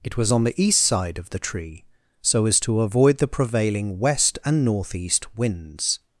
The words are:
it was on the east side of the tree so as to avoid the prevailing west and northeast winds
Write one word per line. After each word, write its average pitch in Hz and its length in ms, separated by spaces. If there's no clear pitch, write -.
it - 140
was 113 140
on 117 120
the 117 180
east 208 200
side 92 360
of 87 120
the 92 100
tree 82 460
so 110 240
as 110 160
to 113 200
avoid 123 360
the 147 100
prevailing 107 720
west 131 440
and 147 220
northeast 95 720
winds 85 640